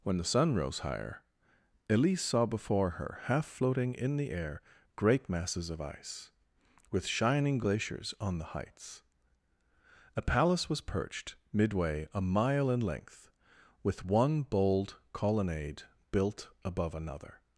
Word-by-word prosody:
When 95 -2 0
the 85 0 0
sun 160 -5 +5
rose 95 - -1
higher, - - -6 0.6
Elise 160 - +4
saw 120 -2 +4
before 100 -4 +1
her - - -8
half 150 +1 +2
floating 130 -1 0
in 125 +4 -1
the 145 -1 -2
air 80 -5 -6 0.3
great 120 +5 +4
masses 85 -1 -2
of 80 -1 -7
ice, 75 -2 -9 0.6
with - - -1
shining 140 +3 +3
glaciers 105 0 -1
on 95 -6 -2
the 80 - -8
heights. - - -12 1.1
A - - -2
palace 175 +2 +4
was 155 -3 -1
perched - - -6 0.2
midway 90 -8 +1
a 100 - -2
mile 125 +9 +3
in 125 - +2
length, 105 -6 -5 0.5
with - - -2
one 125 +10 +4
bold 95 -4 +2
colonnade 85 -9 -1 0.3
built 100 +1 0
above 85 -3 -3
another. 80 -2 -10
105 Hz, 135 wpm, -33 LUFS, 90-130 Hz, 1.1 s, sun